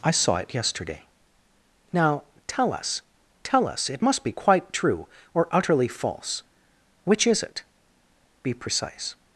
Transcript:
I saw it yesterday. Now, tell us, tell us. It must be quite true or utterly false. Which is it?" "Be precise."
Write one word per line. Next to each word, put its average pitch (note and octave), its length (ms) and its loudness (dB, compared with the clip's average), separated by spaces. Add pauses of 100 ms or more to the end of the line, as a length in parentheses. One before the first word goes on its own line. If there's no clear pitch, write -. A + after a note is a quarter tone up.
I E3 80 2
saw A2+ 260 2
it - 160 -6
yesterday. - 500 -6 (880)
Now, D#3 300 2 (240)
tell A#3 260 0
us, - 280 -6 (420)
tell B3+ 240 2
us. - 220 -6
It C3+ 140 -4
must C4+ 220 2
be A2 80 -2
quite F3+ 420 2
true F#2 360 0 (280)
or E3+ 160 2
utterly D#3 380 4
false. - 540 -6 (640)
Which G#3 220 2
is A3+ 160 2
it?" - 200 -10 (800)
"Be B2+ 120 -2
precise." - 640 -6 (180)